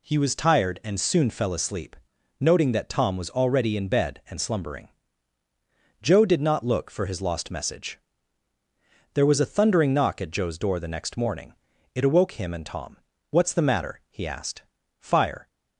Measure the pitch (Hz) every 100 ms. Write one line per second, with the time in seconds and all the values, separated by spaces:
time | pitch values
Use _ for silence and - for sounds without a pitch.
0 | _ 151 139 - 160 147 92 92 113 101
1 | - 180 127 - 101 87 - 98 - -
2 | _ _ _ _ 143 180 143 110 - -
3 | 110 92 87 127 131 131 113 104 98 123
4 | 78 - - 90 - 107 73 65 - _
5 | _ _ _ _ _ _ _ _ _ _
6 | 120 196 214 127 151 151 120 101 - -
7 | 98 87 92 82 - 82 - - - -
8 | _ _ _ _ _ _ _ _ _ _
9 | _ - 143 139 135 - 220 185 143 139
10 | 120 - 87 90 90 82 104 90 82 80
11 | - - 117 82 69 _ _ _ _ 127
12 | 139 165 185 - 90 85 80 80 64 -
13 | _ _ _ 156 180 - 147 101 71 -
14 | _ - 82 65 - - _ _ _ _
15 | - 165 95 - - _ _